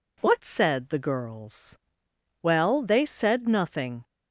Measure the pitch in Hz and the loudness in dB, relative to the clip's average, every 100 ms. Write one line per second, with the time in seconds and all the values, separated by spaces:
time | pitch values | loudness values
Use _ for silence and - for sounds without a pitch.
0 | _ _ 302 480 - - 175 135 127 151 | _ _ 2 2 0 0 2 0 -2 -4
1 | 147 135 117 110 107 - - - _ _ | -2 -4 -6 -12 -16 -14 -16 -16 _ _
2 | _ _ _ _ 165 165 175 285 208 220 | _ _ _ _ 2 4 4 2 2 2
3 | 294 - 208 247 233 220 170 - 127 120 | 2 0 0 2 2 2 0 -4 -6 -8
4 | - _ _ | -14 _ _